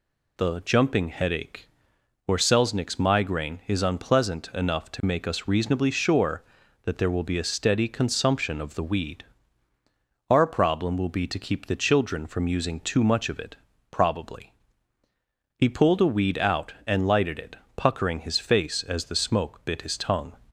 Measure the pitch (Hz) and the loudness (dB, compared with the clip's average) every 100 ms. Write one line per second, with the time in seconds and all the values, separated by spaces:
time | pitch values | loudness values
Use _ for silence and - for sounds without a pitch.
0 | _ _ _ - 90 85 - 117 135 113 | _ _ _ -4 -2 -2 0 2 2 0
1 | 82 - 90 80 80 - - _ _ _ | -4 -4 -2 -2 -8 -18 -20 _ _ _
2 | _ _ - 92 - 120 120 101 85 - | _ _ -2 0 4 4 4 -2 -6 0
3 | 92 104 95 87 76 85 - 98 92 90 | 4 4 2 -4 -4 -8 -4 0 0 -2
4 | - 131 107 82 - 92 92 80 - - | 2 2 2 -6 -8 -4 -2 -2 -6 -4
5 | 95 87 - 85 - 104 113 131 135 - | -2 -2 -4 -6 0 0 0 0 0 0
6 | - 151 87 78 _ _ _ _ - 90 | 2 2 2 -2 _ _ _ _ -6 0
7 | 92 87 85 87 - - 110 104 113 - | 0 0 -2 -2 -2 0 0 0 -2 -2
8 | 123 - 131 135 - 76 73 - 82 98 | -2 2 0 0 -2 -6 -6 -6 -2 -2
9 | 76 - - _ _ _ _ _ _ _ | -2 -10 -20 _ _ _ _ _ _ _
10 | _ _ _ 131 160 - 87 80 87 90 | _ _ _ 4 4 2 2 2 -2 -2
11 | 90 95 87 98 - 98 - 92 - 143 | -2 -2 -4 -8 -4 -6 -4 -4 2 2
12 | 117 85 78 - 87 90 85 82 - 135 | 2 -6 -6 -2 0 0 -2 -6 -2 2
13 | 110 113 - - - - _ _ _ - | 4 2 -2 -8 -12 -18 _ _ _ 2
14 | 87 82 78 60 - _ _ _ _ _ | 2 2 -12 -16 -18 _ _ _ _ _
15 | _ _ _ _ _ _ 123 123 156 190 | _ _ _ _ _ _ 0 4 4 4
16 | 180 104 98 90 101 80 - - - 98 | 2 2 0 2 0 0 -4 -12 -2 0
17 | 95 104 87 76 - - _ - 131 - | 4 2 2 -6 -12 -20 _ 0 0 0
18 | 92 82 90 - - 113 78 - - 87 | -4 -4 -4 -6 2 2 2 -8 -4 -6
19 | - 82 - 107 78 - - 82 - - | -4 -6 0 0 0 -8 -6 -6 -6 -6
20 | - 90 73 - _ | -2 -2 -4 -18 _